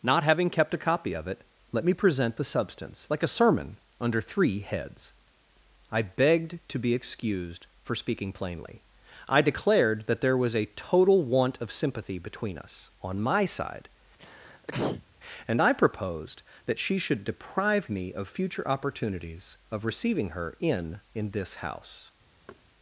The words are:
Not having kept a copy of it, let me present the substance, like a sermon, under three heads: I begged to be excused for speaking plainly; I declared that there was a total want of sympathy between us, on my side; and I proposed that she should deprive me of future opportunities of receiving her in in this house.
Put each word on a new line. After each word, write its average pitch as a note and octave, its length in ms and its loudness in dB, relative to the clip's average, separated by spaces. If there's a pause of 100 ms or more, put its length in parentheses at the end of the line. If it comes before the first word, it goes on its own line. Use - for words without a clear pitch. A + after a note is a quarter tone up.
Not C#3 200 4
having D#3+ 260 4
kept - 240 2
a D#3+ 80 -6
copy E3 320 0
of D#2+ 140 -6
it, F#2+ 160 -6 (280)
let A#2+ 140 0
me F3+ 80 4
present C3+ 440 2
the D3 80 -4
substance, - 640 -4
like D3+ 120 -2
a B2+ 60 0
sermon, A#2+ 500 2 (220)
under A2+ 220 0
three A2+ 380 0
heads: - 520 -8 (800)
I A2+ 100 2
begged D#3+ 680 2
to C3 100 -4
be A#2+ 140 2
excused F#2+ 720 -4 (180)
for A#2+ 100 -4
speaking G#2 380 -4
plainly; - 540 -8 (420)
I C#3 140 6
declared C#3 640 4
that A#2 160 0
there C3 160 4
was A#2+ 180 2
a G#2+ 160 0
total F#3 520 4
want B2+ 360 2
of A2+ 100 -6
sympathy A2+ 480 -4
between F2+ 400 -8
us, - 300 -16 (140)
on F#2+ 180 -4
my D#3+ 240 2
side; - 460 -4 (1600)
and A#2 140 2
I A3 120 6
proposed F#2 680 0 (240)
that - 140 -2
she - 180 0
should C3 260 -2
deprive G3+ 640 -2
me F#2 240 -4
of G2 160 -8
future - 400 -4
opportunities G2 880 -4 (120)
of G#2+ 160 -6
receiving B2 460 -2
her E2+ 280 -6
in F#2+ 420 -2 (120)
in G#2+ 160 -4
this F#2+ 280 -6
house. - 560 -10 (680)